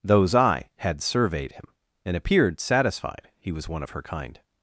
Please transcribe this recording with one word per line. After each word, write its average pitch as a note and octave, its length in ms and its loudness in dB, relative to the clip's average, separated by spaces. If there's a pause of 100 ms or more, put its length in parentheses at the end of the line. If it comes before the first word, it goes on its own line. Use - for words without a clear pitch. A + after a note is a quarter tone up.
Those G2 300 6
eye A#2+ 440 2
had D#2+ 240 -4
surveyed E2 520 -2
him, - 120 -18 (400)
and F2+ 120 -2
appeared G#2 420 2
satisfied - 800 -2
he - 140 -8
was D#2 180 -8
one D#2+ 140 -6
of C2+ 100 -10
her C#2+ 120 -10
kind. C#2 360 -10 (240)